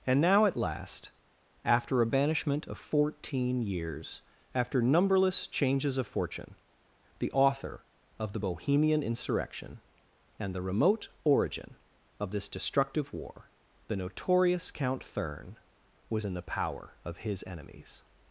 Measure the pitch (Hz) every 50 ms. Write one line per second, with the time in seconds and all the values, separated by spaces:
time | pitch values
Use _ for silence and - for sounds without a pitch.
0 | _ 131 131 139 156 180 196 208 220 196 - 123 110 85 78 - 92 - - -
1 | - - _ _ _ _ _ _ _ _ _ _ - - 117 123 - - 135 123
2 | 117 117 127 135 143 151 156 - - 139 139 151 - - 110 - - - - 147
3 | 147 151 151 _ - - - 131 123 123 127 123 117 101 95 87 82 82 76 76
4 | 80 - - - _ _ _ _ _ _ - 127 123 - - 127 117 123 143 170
5 | 196 190 190 190 190 185 185 190 - - - - 147 127 139 139 135 143 131 135
6 | 123 - - 104 90 82 - - - - - _ _ _ _ _ _ _ _ _
7 | _ _ _ _ 127 - - 139 135 139 127 - - 76 - - _ _ _ _
8 | _ _ _ - 110 101 98 107 104 95 87 85 - - 143 147 156 156 156 156
9 | - 120 117 - - - 120 92 71 - - - - - - - _ _ _ _
10 | _ _ _ _ _ _ _ - 104 98 90 92 90 95 92 104 135 180 220 214
11 | - - _ _ _ 151 143 120 95 78 - - - - - _ _ _ _ _
12 | _ _ _ _ 104 92 101 104 - - - 117 - - - 143 135 - - 156
13 | 139 - - 82 69 - - - - _ _ _ _ _ _ _ _ - 107 98
14 | 92 92 - - - - 180 180 185 180 180 175 - - - - 143 127 131 127
15 | - - - 107 90 76 73 - - - 110 - _ _ _ _ _ _ _ _
16 | _ _ 113 107 101 101 90 90 - - - 101 90 82 71 57 50 - - _
17 | _ 87 - - - 110 101 92 - - 90 80 71 - - - 151 - - -
18 | _ _ _ _ _ _